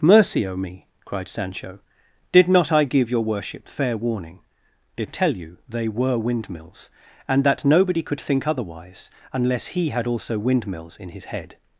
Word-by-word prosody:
"Mercy 195 - +7
o' 95 -1 -6
me!" 95 -1 -7 0.2
cried - - -6
Sancho, 95 +1 -7 0.5
"did 180 0 +9
not 180 -3 +5
I 155 -1 +5
give 130 -3 +1
your 120 -2 +2
worship 110 -2 -5
fair 125 -5 -2
warning? 105 -7 -5 0.6
Did - - -5
tell - - 0
you 85 0 -13
they 115 0 -3
were 125 +3 0
windmills, 100 -7 -5 0.4
and 135 +1 +3
that 140 - +3
nobody 165 +4 +5
could 145 -2 -5
think 140 0 -1
otherwise, 90 - -5 0.2
unless 125 -1 0
he 175 -5 -1
had 120 0 -2
also 115 -2 -2
windmills 100 -9 -2
in 95 -4 -12
his - - -12
head!" - - -9
120 Hz, 170 wpm, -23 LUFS, 95-140 Hz, 0.6 s, did